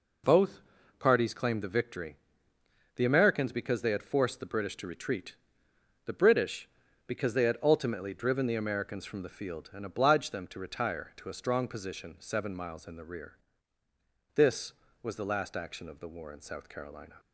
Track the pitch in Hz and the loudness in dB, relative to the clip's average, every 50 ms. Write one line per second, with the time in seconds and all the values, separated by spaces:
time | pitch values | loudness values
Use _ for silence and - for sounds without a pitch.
0 | _ _ _ _ - - 151 185 196 190 - - _ _ _ _ _ _ _ _ | _ _ _ _ 4 6 6 6 6 4 -2 -16 _ _ _ _ _ _ _ _
1 | - 135 127 120 117 107 - - - 120 113 107 98 95 90 117 113 - - 90 | 4 6 6 6 4 0 -2 -2 -2 -2 0 -2 -4 0 0 -2 -2 -2 -8 -10
2 | 85 78 73 _ _ _ _ _ _ _ _ _ _ _ _ _ _ _ _ - | -10 -10 -12 _ _ _ _ _ _ _ _ _ _ _ _ _ _ _ _ 0
3 | 123 123 139 160 202 202 - - 135 120 - 123 - - 123 104 - 113 104 101 | 2 4 6 6 6 6 4 2 -4 -2 -4 -6 -2 -2 -2 0 0 0 0 0
4 | - - - 139 131 113 - - - 90 - 110 101 95 - - - 90 85 _ | -2 -2 0 2 2 0 -2 -8 -10 -4 -4 -2 -2 -4 -6 -8 -10 -10 -10 _
5 | - - 127 95 - - - _ _ _ _ _ _ _ _ _ _ _ _ _ | -4 -4 -4 -4 -4 -12 -18 _ _ _ _ _ _ _ _ _ _ _ _ _
6 | _ - - - 175 214 233 127 95 87 - - - _ _ _ _ _ _ _ | _ -10 0 6 6 6 8 6 2 0 -4 -12 -12 _ _ _ _ _ _ _
7 | _ - 120 - - 123 104 131 120 117 117 - - 147 156 151 - 120 113 90 | _ -8 -4 -2 0 0 4 4 4 4 2 4 6 4 6 6 4 -2 -2 -2
8 | 95 98 95 - 113 127 131 135 131 120 117 110 107 107 104 101 98 - 107 98 | -6 -8 -6 -2 0 0 2 2 0 0 0 0 0 0 -2 -2 -2 -4 -8 -10
9 | - - - 101 90 90 - - 107 92 85 78 78 - - 98 101 95 - - | -8 -8 -8 -8 -8 -8 -10 -8 -8 -8 -8 -8 -10 -14 -14 -12 -12 -8 0 2
10 | 127 143 151 151 135 - - 101 90 - - 98 95 - - - 120 110 87 76 | 6 6 6 4 2 -4 -8 -8 -8 -8 -10 -10 -10 -10 -6 -4 -2 -2 -2 -6
11 | - - _ - - 95 95 - - 127 123 127 127 - - 110 95 95 85 - | -8 -12 _ -14 -12 -12 -12 -6 -2 0 0 0 0 -2 -6 -8 -8 -8 -8 -8
12 | - 85 82 - - - - 110 98 104 92 90 90 85 82 82 - - 82 82 | -12 -14 -16 -16 -10 -4 -4 -4 -2 -4 -6 -6 -6 -8 -8 -10 -12 -14 -12 -12
13 | 80 80 87 82 73 - - _ _ _ _ _ _ _ _ _ _ _ _ _ | -12 -10 -10 -10 -10 -14 -18 _ _ _ _ _ _ _ _ _ _ _ _ _
14 | _ _ _ _ _ _ _ - 151 135 - - - - - _ _ _ _ _ | _ _ _ _ _ _ _ 6 6 6 4 0 -12 -12 -16 _ _ _ _ _
15 | - 117 101 - 104 98 104 101 92 - - 98 85 82 - - 90 80 73 - | -10 -8 -6 -4 -2 -2 -2 -2 -2 -4 -6 -6 -6 -6 -10 -12 -12 -14 -12 -12
16 | 87 82 80 85 80 76 73 71 - - 82 73 - - - 80 73 73 73 73 | -12 -12 -10 -12 -12 -12 -14 -16 -12 -12 -12 -12 -12 -14 -14 -12 -12 -12 -14 -16
17 | 76 76 71 - _ _ | -16 -18 -20 -20 _ _